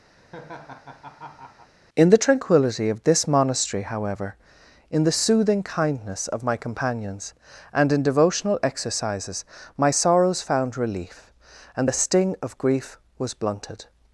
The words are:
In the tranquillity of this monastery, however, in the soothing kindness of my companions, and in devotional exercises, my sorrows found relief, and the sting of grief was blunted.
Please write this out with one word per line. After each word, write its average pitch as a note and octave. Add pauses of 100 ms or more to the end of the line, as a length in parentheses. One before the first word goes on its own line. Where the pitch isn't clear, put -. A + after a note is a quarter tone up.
(1900)
In E3
the G#3
tranquillity C#3+
of A2
this D#3+
monastery, C3+
however, G2+ (560)
in D#3
the D#3
soothing G#3+
kindness B2
of A2+
my A#2+
companions, A2+ (400)
and C#3+
in C#3+
devotional E3
exercises, G#2+ (320)
my C#3+
sorrows F3+
found C3
relief, G#2+ (480)
and C3
the C3+
sting F#3
of -
grief C3 (200)
was B2+
blunted. G#2 (280)